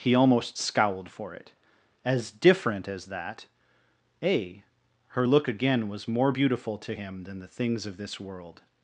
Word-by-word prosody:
He 125 -1 +4
almost 125 -2 +5
scowled 95 -4 +1
for - - -11
it. - - -18 0.5
"As 125 -3 -1
different 115 - +4
as 95 -2 -8
that?" 95 0 -9 0.8
a 90 +3 -1 0.5
Her 125 -2 0
look 145 +4 +5
again 125 -2 0
was 105 +1 -10
more 125 +4 +2
beautiful 125 -5 0
to 110 +2 -8
him 95 -3 -9
than 95 +1 -12
the 90 - -14
things 115 +3 -3
of 100 -3 -9
this 100 +1 -9
world. 90 -4 -14
105 Hz, 165 wpm, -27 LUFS, 95-125 Hz, 0.8 s, almost